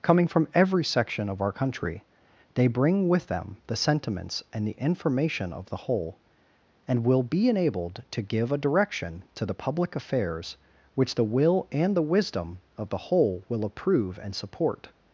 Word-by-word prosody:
Coming 175 0 +6
from 160 -2 +2
every 185 0 +5
section 115 -6 0
of 95 0 -6
our 100 +1 +1
country, 130 +6 -4 0.5
they 125 0 +5
bring 150 +11 +3
with 180 0 +3
them 100 +1 -6
the 115 - -4
sentiments 135 -5 0
and 105 -1 -3
the 110 - -4
information 150 - 0
of 95 +3 -11
the - - -9
whole, - - -3 0.7
and 120 -3 +1
will 130 +1 +5
be 175 - +2
enabled 120 - -1
to 115 - -3
give 115 +5 -1
a 145 - +2
direction 145 - 0
to - - -4
the - - -3
public 175 0 -3
affairs 100 - -3 0.4
which 130 -1 +1
the 120 - +3
will 145 - +3
and 175 +8 +1
the 170 - +4
wisdom 150 - 0 0.2
of 105 -2 -7
the - - -6
whole 95 - +3
will 110 -3 -2
approve 105 - 0
and 100 -2 -10
support. - - -3
125 Hz, 175 wpm, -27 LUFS, 105-170 Hz, 0.7 s, Coming